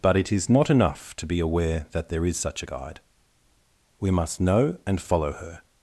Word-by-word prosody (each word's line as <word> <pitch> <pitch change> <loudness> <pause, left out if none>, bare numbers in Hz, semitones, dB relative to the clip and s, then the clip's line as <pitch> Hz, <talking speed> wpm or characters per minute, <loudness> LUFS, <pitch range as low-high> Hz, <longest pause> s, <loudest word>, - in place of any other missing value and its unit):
But 95 0 +4
it 95 +2 0
is 100 -1 0
not 140 +6 +6
enough 115 - +2
to - - -7
be 85 +2 -2
aware 80 -1 -1
that 85 0 -5
there 85 0 -2
is 90 -1 -1
such 85 - -4
a - - -9
guide; - - -11 1.0
we 95 - -1
must 85 -3 -1
know 105 +11 +3
and 95 -3 -1
follow 80 -6 0
her. 85 0 -15
90 Hz, 205 wpm, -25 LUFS, 85-95 Hz, 1.0 s, not